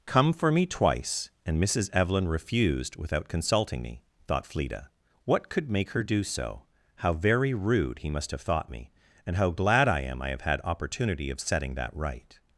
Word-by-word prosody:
"Come 145 Hz, +5 st, +5 dB
for 165 Hz, -1 st, +2 dB
me 175 Hz, +4 st, +5 dB
twice 70 Hz, -, +1 dB, 0.2 s
and 80 Hz, 0 st, 0 dB
Missus 100 Hz, +2 st, +2 dB
Evelyn 95 Hz, 0 st, +3 dB
refused 80 Hz, -, 0 dB
without 80 Hz, -2 st, -3 dB
consulting 85 Hz, -, 0 dB
me!" -, -, -11 dB, 0.3 s
thought -, -, -1 dB
Fleda. 70 Hz, -4 st, -6 dB, 0.4 s
"What -, -, +2 dB
could 170 Hz, -9 st, -2 dB
make 100 Hz, -2 st, -1 dB
her 115 Hz, -, 0 dB
do 105 Hz, -2 st, +1 dB
so? -, -, -5 dB, 0.3 s
How 85 Hz, -, +1 dB
very 115 Hz, +11 st, +3 dB
rude 105 Hz, -, +1 dB
he 75 Hz, -, -6 dB
must 75 Hz, 0 st, -4 dB
have -, -, -6 dB
thought -, -, -1 dB
me! -, -, -14 dB, 0.4 s
And 90 Hz, +1 st, -2 dB
how 95 Hz, -3 st, +3 dB
glad 105 Hz, -, +5 dB
I 80 Hz, -, +3 dB
am 65 Hz, -1 st, -7 dB
I 65 Hz, -, -4 dB
have 65 Hz, -1 st, -5 dB
had -, -, 0 dB
opportunity 70 Hz, -1 st, -2 dB
of 65 Hz, -, -8 dB
setting 65 Hz, -1 st, -1 dB
that 65 Hz, -2 st, -6 dB
right." 75 Hz, -5 st, -8 dB
85 Hz, 190 wpm, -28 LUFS, 70-110 Hz, 0.4 s, Come